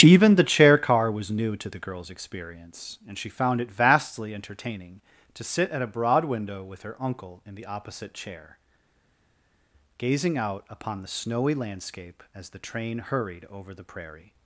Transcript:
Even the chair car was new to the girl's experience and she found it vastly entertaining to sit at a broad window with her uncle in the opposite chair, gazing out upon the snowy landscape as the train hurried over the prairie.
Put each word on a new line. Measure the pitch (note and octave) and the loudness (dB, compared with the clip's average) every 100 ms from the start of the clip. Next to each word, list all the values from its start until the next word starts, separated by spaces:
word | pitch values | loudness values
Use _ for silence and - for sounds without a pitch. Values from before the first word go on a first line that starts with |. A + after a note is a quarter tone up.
Even | D#3 F3+ G#3+ | 12 12 10
the | F#3+ | 6
chair | E3 - D3 D3 | 4 6 8 8
car | - A#2+ A2+ | 4 2 2
was | G#2+ F#2+ | -2 -4
new | G#2+ A2+ | -4 -2
to | G#2 G#2 | -4 -10
the | F#2 | -12
girl's | - F2+ F2 | -12 -12 -14
experience | F2+ - F#2 E2+ E2+ E2+ - - - - | -18 -14 -12 -14 -16 -20 -18 -18 -18 -16
and | G2 | -12
she | G#2+ | -12
found | - B2+ A#2+ | -2 0 0
it | A#2+ | -4
vastly | G2 A#2+ D3 - - G#2+ | 2 6 6 2 -12 -12
entertaining | G#2 - G2+ A#2+ G#2 F2 F#2+ _ _ _ | -12 -14 -12 -10 -10 -14 -20 _ _ _
to | - | -16
sit | A#2 - F#3+ | -8 -4 -2
at | D3+ | -2
a | A#2+ | -6
broad | A#2 A#2 C#3 | -2 2 2
window | D#3+ A2+ G2+ G2 | 2 -6 -6 -10
with | F#2+ F#2+ | -12 -14
her | G#2+ - | -14 -8
uncle | C3 B2 F#2+ F2+ | -6 -6 -12 -18
in | G#2+ | -18
the | G2+ G2+ | -16 -10
opposite | G2+ - - G2+ | -10 -12 -14 -14
chair, | - - E2+ D2+ - _ _ _ _ _ _ _ _ _ _ _ _ _ - | -14 -14 -14 -18 -20 _ _ _ _ _ _ _ _ _ _ _ _ _ -6
gazing | B2 C#3 F3 | -2 0 -2
out | D3 G#2+ G2 _ | -2 -4 -6 _
upon | G#2+ - G2+ | -12 -10 -10
the | F#2+ | -10
snowy | - A#2 A#2 C#3 | -10 -6 -2 -2
landscape | D3 A2+ F#2+ - - F2 - - | -2 -6 -10 -14 -16 -18 -20 -20
as | G2 F2+ | -20 -18
the | G2 | -16
train | - A#2 A2+ A#2 | -10 -8 -6 -8
hurried | - C3+ G#2 F2 F2+ | -4 -4 -4 -10 -16
over | G2 F#2+ | -18 -16
the | F#2 | -18
prairie. | F2+ F#2+ D#2+ D#2 F2 _ | -16 -16 -16 -18 -20 _